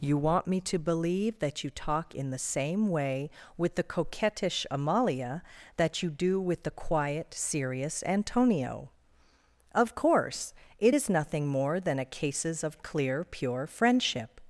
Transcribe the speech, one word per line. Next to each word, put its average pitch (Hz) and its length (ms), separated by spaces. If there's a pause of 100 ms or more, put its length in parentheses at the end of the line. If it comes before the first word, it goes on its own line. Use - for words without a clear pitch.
"You 143 140
want 156 300
me 185 140
to 185 180
believe 170 600
that - 240
you 147 60
talk - 460
in 135 160
the 127 80
same 180 500
way 139 400 (260)
with 170 200
the 175 80
coquettish - 880
Amalia 147 720 (320)
that 165 260
you 180 80
do 180 300
with 180 240
the 156 60
quiet, 151 680
serious 131 720
Antonio. 175 840 (840)
Of 233 220
course! - 580 (240)
It 233 160
is 294 160
nothing 151 400
more 139 320
than 165 180
a 131 60
cases 156 580
of 156 200
clear, 143 420
pure 127 420
friendship!" - 840